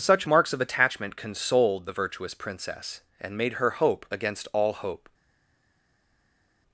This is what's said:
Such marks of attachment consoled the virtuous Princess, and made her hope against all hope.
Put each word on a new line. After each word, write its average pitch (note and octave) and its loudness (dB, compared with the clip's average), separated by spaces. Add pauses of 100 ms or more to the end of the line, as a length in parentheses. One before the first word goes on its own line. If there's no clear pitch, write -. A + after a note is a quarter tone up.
Such F#3+ 4
marks D#3 4
of C3 -2
attachment B2 0
consoled G#2 2
the F#2+ -8
virtuous F#2 -6
Princess, - -12 (180)
and G2 -10
made A#2 -2
her B2 0
hope A#2+ 2
against G#2 -4
all G#2+ 2
hope. F#2 -8 (1700)